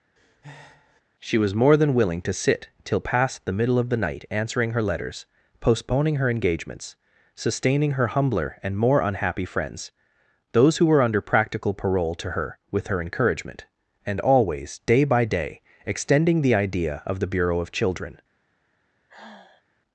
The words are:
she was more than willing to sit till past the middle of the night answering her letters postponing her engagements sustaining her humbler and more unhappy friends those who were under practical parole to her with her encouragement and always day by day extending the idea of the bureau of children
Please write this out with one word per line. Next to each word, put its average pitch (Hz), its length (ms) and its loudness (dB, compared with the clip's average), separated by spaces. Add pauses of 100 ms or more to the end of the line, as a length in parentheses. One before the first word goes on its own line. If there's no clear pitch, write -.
(1200)
she - 180 0
was 101 160 2
more 135 220 6
than 147 180 2
willing 92 280 2
to 101 100 -4
sit - 360 -2 (160)
till 101 160 0
past - 440 -2
the 101 80 -2
middle 120 260 0
of 123 120 -2
the 120 60 0
night 78 340 -4
answering 113 420 -2
her 117 100 0
letters 87 440 -4 (340)
postponing 143 560 2
her 135 140 0
engagements 85 680 -4 (380)
sustaining 143 580 0
her 131 160 0
humbler 113 540 0
and 98 140 -4
more 123 240 2
unhappy 98 440 -2
friends 73 480 -6 (600)
those 147 260 6
who 175 80 6
were 156 160 4
under 110 180 2
practical 110 540 0
parole 92 400 0
to 90 160 -8
her 76 280 -6 (120)
with 101 160 -2
her 92 160 -2
encouragement 85 640 -2 (400)
and 101 140 -4
always 90 680 0
day 123 180 4
by 123 180 2
day 92 380 -4 (240)
extending 160 560 2
the 127 140 4
idea 95 500 -2
of 95 160 -6
the 98 60 0
bureau 90 340 0
of 85 100 -6
children 90 480 -4 (1800)